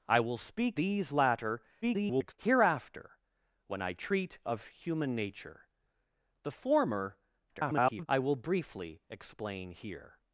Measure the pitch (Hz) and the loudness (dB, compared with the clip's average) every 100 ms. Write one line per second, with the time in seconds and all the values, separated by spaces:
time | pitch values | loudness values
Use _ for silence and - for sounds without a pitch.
0 | - 120 117 120 - - 240 208 185 202 | 4 4 4 -4 -8 -2 -2 0 0 0
1 | 151 143 131 117 110 117 _ _ 233 202 | 0 2 4 2 -2 -6 _ _ -2 -2
2 | 208 131 - - 208 254 202 143 - 76 | 0 0 -2 -4 2 6 6 4 -6 -18
3 | - _ _ _ _ _ _ 95 92 90 | -18 _ _ _ _ _ _ -4 -4 -6
4 | - 196 185 - - 117 - - 170 160 | -2 -2 -2 -8 -6 -6 -6 -12 -6 -2
5 | 143 117 104 - - 76 _ _ _ _ | -2 -2 -4 -8 -18 -20 _ _ _ _
6 | _ _ _ _ 147 - 254 302 208 101 | _ _ _ _ -10 -8 2 4 4 0
7 | 98 - _ _ _ - 147 156 247 208 | -2 -8 _ _ _ -4 0 4 2 2
8 | 165 135 131 139 151 185 - 95 85 80 | 0 0 2 -2 0 -2 -2 -10 -10 -12
9 | _ 107 - - 107 98 90 85 110 80 | _ -16 -16 -8 -6 -6 -8 -10 -10 -10
10 | - - _ | -14 -20 _